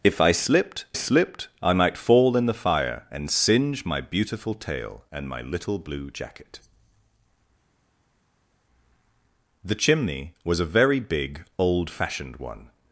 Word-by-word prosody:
If - - +4
I - - +7
slipped - - +1
slipped - - +1
I 90 - +3
might 90 -2 +3
fall 125 +1 +5
in 120 -1 +2
the 115 - +1
fire 115 - -1
and 75 +2 -8
singe 130 +5 +3
my 80 -6 -3
beautiful 105 - -4
tail 110 - -9
and 70 -1 -9
my - - -8
little 90 +10 -5
blue 70 -1 -10
jacket." - - -13 3.1
The 105 +3 -2
chimney 105 - +1
was 85 +1 -1
a 90 - 0
very 130 - +4
big 75 - -5
old 90 -2 +1
fashioned 70 -5 -6
one. - - -13
90 Hz, 135 wpm, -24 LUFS, 75-115 Hz, 3.1 s, I